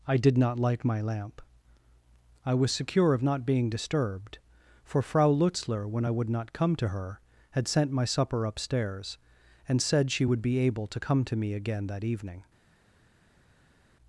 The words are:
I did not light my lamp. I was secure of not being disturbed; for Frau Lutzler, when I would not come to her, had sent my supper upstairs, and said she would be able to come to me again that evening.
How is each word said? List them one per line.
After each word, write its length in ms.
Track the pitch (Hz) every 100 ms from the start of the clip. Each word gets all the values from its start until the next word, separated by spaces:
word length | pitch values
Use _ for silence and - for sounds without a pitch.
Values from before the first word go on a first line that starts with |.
| -
I 100 | 135
did 200 | 135 123
not 200 | 123 120
light 280 | 120 120
my 160 | 123 110
lamp. 400 | 107 110 104 - - _ _ _ _ _ _ _ _ _
I 80 | 135
was 180 | 127 131
secure 420 | - 135 190 175
of 100 | 131
not 220 | 135 139
being 240 | 120 131 120
disturbed; 680 | 113 - 156 117 95 104 - _ _ _ _
for 160 | - 143
Frau 280 | - 156 151
Lutzler, 580 | 143 175 - - 110 104
when 180 | 113
I 60 | 117
would 200 | 117 113
not 240 | 117 113
come 220 | - 170 165
to 120 | 107
her, 300 | 98 92 98 _ _ _
had 160 | 139 117
sent 240 | 156 147
my 140 | 131 123
supper 400 | - 131 120 110
upstairs, 720 | - - 127 104 98 98 - _ _ _ _ -
and 140 | 127
said 300 | - 151 135
she 140 | -
would 180 | 127 120
be 180 | 120 127
able 280 | 127 110 107
to 120 | 120
come 280 | - 139
to 100 | 120
me 180 | 110 107
again 340 | 104 104 104 98
that 160 | 101
evening. 420 | 110 113 101 87 - _ _ _ _ _ _ _ _ _ _ _ _ _ _ _